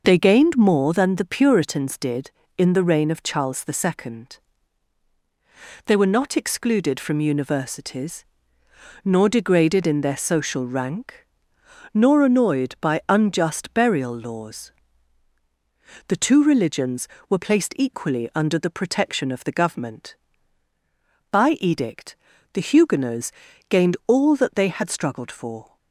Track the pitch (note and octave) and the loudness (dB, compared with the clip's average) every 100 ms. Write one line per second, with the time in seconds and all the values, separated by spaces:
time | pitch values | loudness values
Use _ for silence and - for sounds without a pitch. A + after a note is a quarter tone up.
0 | - F3+ G3 A3 E4 C#4+ G3+ D#3 C#3 E3+ | 4 4 6 6 4 4 2 4 0 0
1 | F#3+ F#3+ F#3+ - C#4 A3+ D3 D3+ C3+ - | 0 0 -6 0 2 2 0 -4 -6 -6
2 | C3 A#2+ - _ _ - F3+ F3+ F3 D#3 | -6 -6 -10 _ _ 0 2 2 2 2
3 | D3+ D#3+ - D#3 C3+ B2+ - - F3+ - | 0 -4 -6 -4 -4 -6 -8 -6 -6 -6
4 | B2+ A2+ A#2+ - _ _ _ _ _ _ | -14 -14 -18 -20 _ _ _ _ _ _
5 | _ _ _ _ _ _ - - - G#3 | _ _ _ _ _ _ -20 -14 0 2
6 | G3 A3 C#4+ D#4 - - A#3+ A3 D#3+ C3 | 4 2 0 -4 -4 -6 -2 -2 -2 -4
7 | - D3+ D3+ D3 C3+ C#3+ C3 - - C3 | -4 -2 0 -2 -2 -4 -4 -12 -12 -10
8 | D3+ - _ _ _ _ _ _ - - | -10 -12 _ _ _ _ _ _ -20 -8
9 | F#3+ F#3 G#3 A#3 F#3+ F3 D#3+ F#3+ E3+ D3 | 0 2 4 2 2 2 4 2 0 -2
10 | C#3+ C3+ - E3 - C3+ B2+ C3 B2+ F3+ | -2 -4 -2 -2 -2 -6 -4 -6 -6 -8
11 | - - _ _ _ _ _ - - G#3+ | -12 -20 _ _ _ _ _ -20 -6 2
12 | B3 D4 C#4 B3+ A3+ C3+ B2+ - D#3+ D#3+ | 4 6 4 4 2 0 -4 -4 -2 -2
13 | - G3+ G#3 F#3 D#3+ - - - A#3+ E3+ | 2 2 2 0 -2 -4 -6 0 2 0
14 | B2 A#2+ A#2 A2+ A2 - - _ _ _ | -4 -8 -10 -12 -12 -16 -20 _ _ _
15 | _ _ _ _ _ _ _ _ _ - | _ _ _ _ _ _ _ _ _ -20
16 | - F3+ - C#4 D4 C4+ E3 - B2+ B2 | -6 -4 2 4 6 4 2 0 -4 -4
17 | - - _ F#3 - G#3+ - - C4+ - | -10 -18 _ -4 0 -2 -2 -4 -4 -4
18 | D#3+ B2 A#2 D#3+ D#3 D#3+ E3+ - - - | -4 -4 -4 -2 -2 -2 -4 -6 -6 -4
19 | G3 - C3+ B2+ - - E3+ - A#2+ A2 | -4 -4 -6 -6 -6 -2 -2 -2 -12 -14
20 | - - _ _ _ _ _ _ _ _ | -20 -20 _ _ _ _ _ _ _ _
21 | _ _ _ G3+ C4+ E4 F#3 D#3+ A2+ - | _ _ _ 2 2 0 -2 -2 -6 -10
22 | - - _ _ _ - - D4 E4 D3+ | -20 -20 _ _ _ -8 2 4 4 2
23 | B2+ A#2 - _ - _ _ F#3+ F3+ F3 | -2 -6 -8 _ -20 _ _ 2 2 0
24 | - B3+ C#4+ C#4+ B3 - G3 - F#3+ - | 0 2 4 2 0 0 -2 -2 -8 -4
25 | D3+ C3 A#2+ - A#2+ A2+ - _ _ | -6 -6 -14 -12 -12 -12 -18 _ _